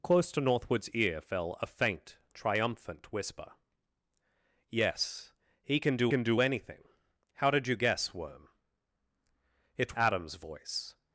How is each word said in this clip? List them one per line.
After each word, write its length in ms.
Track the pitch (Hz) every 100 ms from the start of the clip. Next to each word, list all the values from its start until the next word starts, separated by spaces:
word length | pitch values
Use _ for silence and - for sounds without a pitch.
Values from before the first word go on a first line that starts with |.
Close 280 | - 175 170
to 100 | -
Northwood's 480 | 135 123 - 120 -
ear 320 | 113 104 80
fell 360 | - 95 85 -
a 60 | -
faint, 500 | - 117 87 - - _
triumphant 760 | - 110 104 117 113 - 101 -
whisper: 400 | 107 - - - - _ _ _ _ _ _ _ _ _ _ _
"Yes, 600 | 113 104 - - - - _ _ _
he 180 | - 139
can 160 | 151
do 180 | 127
can 160 | 120 131
do 200 | 117 113
anything. 440 | 131 135 - - - _ _ _ _ -
How 140 | 139
did 160 | 143 123
you 100 | 110
guess, 380 | 120 101 -
worm?" 360 | 90 78 - - _ _ _ _ _ _ _ _ _ _ _ _ -
It 180 | 127 117
Adam's 400 | 113 95 80 -
voice. 600 | 80 73 - - - - _